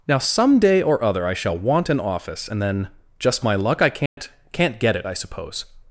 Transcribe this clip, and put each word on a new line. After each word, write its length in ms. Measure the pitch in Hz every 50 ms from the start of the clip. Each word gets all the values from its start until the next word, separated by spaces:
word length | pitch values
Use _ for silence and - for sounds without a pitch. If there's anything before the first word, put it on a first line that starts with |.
| _
Now, 100 | - 143
some 420 | 131 - - - - 240 269 285 247
day 220 | 208 196 190 190
or 220 | - - 151 - 117
other 220 | 107 92 92 87
I 80 | 90 92
shall 240 | - - 104 85
want 320 | 87 95 120 143 170 170 -
an 100 | 147 131
office 500 | - 101 92 87 - - 80 - - -
and 120 | 107 104
then, 280 | 101 101 98 98 98 - - - _ _ _ _
just 240 | - 127 117 - -
my 120 | 113 104
luck, 260 | 98 98 113 156 -
I 80 | 165 143
can't 400 | - - 143 - _ - - - _ _ _ _
can't 280 | - - 175 160 110 110
get 160 | 117 113 98
it, 120 | 90 87
I 80 | 95 90
suppose. 640 | - - - - - 80 - - - - - - - - -